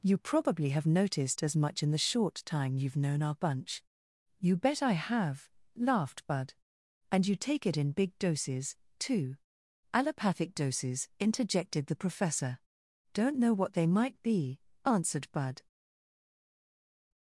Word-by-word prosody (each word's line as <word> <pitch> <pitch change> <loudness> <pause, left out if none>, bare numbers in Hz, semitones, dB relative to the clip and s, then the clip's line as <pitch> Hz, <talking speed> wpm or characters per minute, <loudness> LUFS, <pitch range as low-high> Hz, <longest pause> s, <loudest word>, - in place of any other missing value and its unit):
"You 195 0 +5
probably 275 - +1
have 155 +3 0
noticed 160 -6 +2
as 155 +1 0
much 150 0 +1
in 150 - +3
the 155 -2 +3
short 220 -8 +1
time 135 -4 -1
you've 135 -1 -2
known 145 0 +1
our 150 0 0
bunch." 145 -5 -3 0.6
"You 180 +1 +3
bet 275 +10 +2
I 260 -5 +4
have," 165 - -2 0.2
laughed 235 - 0
Bud. 135 -3 -4 0.6
"And 190 0 +4
you 200 - +3
take 280 +4 -1
it 165 -5 +1
in 145 -1 +1
big 190 +4 -1
doses, 140 -6 -1 0.2
too." 145 - -1 0.6
"Allopathic 200 - +1
doses," 130 -2 -1
interjected 200 - +1
the 155 0 -4
Professor. 155 -9 -1 0.5
"Don't 260 +7 +1
know 235 -2 +5
what 190 -3 0
they 170 -2 +2
might 215 +10 +3
be," 165 - 0 0.3
answered 165 - +2
Bud. 135 -3 -4
165 Hz, 140 wpm, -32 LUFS, 145-210 Hz, 0.6 s, You